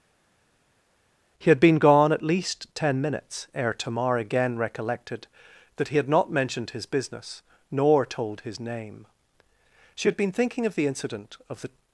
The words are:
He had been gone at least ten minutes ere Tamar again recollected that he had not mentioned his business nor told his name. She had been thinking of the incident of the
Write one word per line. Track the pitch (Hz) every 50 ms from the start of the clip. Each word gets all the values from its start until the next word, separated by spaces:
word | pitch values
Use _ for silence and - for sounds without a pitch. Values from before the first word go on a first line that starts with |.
| _ _ _ _ _ _ _ _ _ _ _ _ _ _ _ _ _ _ _ _ _ _ _ _ _ _ _ _
He | - 180
had | 156 131
been | 170 165 160 151
gone | 156 147 143 147 151 151
at | 156 -
least | - 156 170 190 170 - - _ - _ _
ten | - 160 147 131 131
minutes | 139 151 131 - _ _ - - - _ -
ere | 147 127 113 107
Tamar | - - 131 117 117 127 127 123
again | 117 113 107 131 127 127 127 120
recollected | 117 113 107 - - 110 113 120 - _ - 123 110 - _ _ _ - - - - _ _ _
that | - 139 -
he | 131
had | 147 131 127
not | 151 170 - -
mentioned | 165 139 131 123 - 131 113 -
his | - 117 98
business | _ - 139 127 - 117 117 - - - - _ _ _ _ _ _
nor | - 135 139 147 151 143 120
told | - - - 120 107 107 101
his | - 117 101 117
name. | 113 117 120 117 110 107 101 107 107 _ _ _ _ _ _ _ _ _ _ _ _ _ _ _ _ _ _
She | - -
had | 214 -
been | - 202 190
thinking | 185 - 247 240 - - 233
of | 214 -
the | - 151
incident | 143 135 - - 127 120 104 101 _ - _ _ _
of | 123 -
the | - 127 _ _ _ _